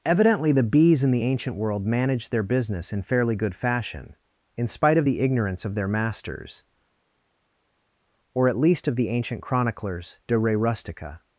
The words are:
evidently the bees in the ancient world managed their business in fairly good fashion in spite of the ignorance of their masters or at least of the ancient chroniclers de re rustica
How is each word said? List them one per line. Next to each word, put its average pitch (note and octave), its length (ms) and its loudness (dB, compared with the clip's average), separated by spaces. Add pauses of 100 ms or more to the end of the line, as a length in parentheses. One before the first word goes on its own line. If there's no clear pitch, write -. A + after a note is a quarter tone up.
evidently E3+ 460 4
the C3+ 120 4
bees D3 400 6
in C3+ 80 4
the A#2+ 120 2
ancient B2 360 -2
world G#2 280 -4
managed B2 460 -2
their A2+ 120 0
business G#2 500 -2
in G2+ 100 -4
fairly A#2+ 320 0
good G2+ 180 -2
fashion A#2+ 640 -6 (400)
in A#2+ 120 -2
spite D#3 300 2
of D3 100 2
the A#2 160 0
ignorance A#2 440 0
of G2+ 100 -6
their G2 140 -2
masters G#2+ 760 -6 (1700)
or B2+ 160 2
at G#2+ 100 0
least D#3+ 300 2
of A#2+ 80 -2
the A#2 120 0
ancient A#2 320 -4
chroniclers G#2+ 880 -4
de A#2 100 2
re A2 200 2
rustica G2 640 -4 (180)